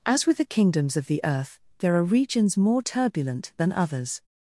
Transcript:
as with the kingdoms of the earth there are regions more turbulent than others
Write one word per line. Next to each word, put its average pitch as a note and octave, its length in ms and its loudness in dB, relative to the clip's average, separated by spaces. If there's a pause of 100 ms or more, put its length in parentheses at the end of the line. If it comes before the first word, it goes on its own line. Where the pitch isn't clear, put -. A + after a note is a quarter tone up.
as B3+ 200 0
with D#4+ 120 2
the D#4 80 0
kingdoms D#3+ 520 2
of C#3 80 -2
the D3 180 -2
earth C#3 360 -4 (200)
there F3 160 2
are F3 80 2
regions A3 540 2
more A3 240 2
turbulent E3 760 -4
than F3 160 0
others C#3 480 -4 (240)